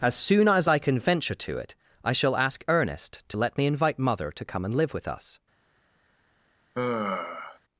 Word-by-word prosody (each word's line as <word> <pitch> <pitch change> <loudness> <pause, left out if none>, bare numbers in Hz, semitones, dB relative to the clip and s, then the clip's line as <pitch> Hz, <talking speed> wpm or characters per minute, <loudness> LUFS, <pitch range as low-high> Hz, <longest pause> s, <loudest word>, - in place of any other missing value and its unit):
As 120 0 +3
soon 200 +12 +6
as 185 -4 +5
I 155 -2 +5
can 140 -2 0
venture 165 +4 +1
to - - -5
it, - - -13 0.3
I 115 - 0
shall 130 +1 +2
ask 130 +1 0
Ernest 165 0 -1
to 105 - -7
let 120 +3 -2
me 140 0 +2
invite 150 0 0
mother 125 -6 -1
to - - -10
come 95 - -7
and 105 - -4
live 155 +3 0
with - - -7
us. - - -8
140 Hz, 175 wpm, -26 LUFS, 120-160 Hz, 0.3 s, soon